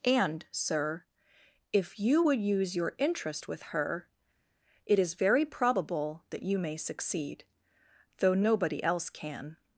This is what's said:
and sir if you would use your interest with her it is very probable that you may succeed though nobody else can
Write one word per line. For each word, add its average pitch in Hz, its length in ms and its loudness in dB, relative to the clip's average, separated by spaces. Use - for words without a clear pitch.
and 185 480 0
sir 156 540 -4
if 190 260 0
you 262 240 4
would 285 200 4
use 196 360 0
your 170 220 -2
interest 285 500 -2
with 160 140 -8
her 165 460 -4
it 202 120 6
is 175 160 2
very 233 300 4
probable 170 840 0
that - 140 -8
you 196 160 0
may 160 180 -4
succeed - 680 -6
though 185 160 4
nobody 190 480 2
else 170 260 0
can 151 480 -10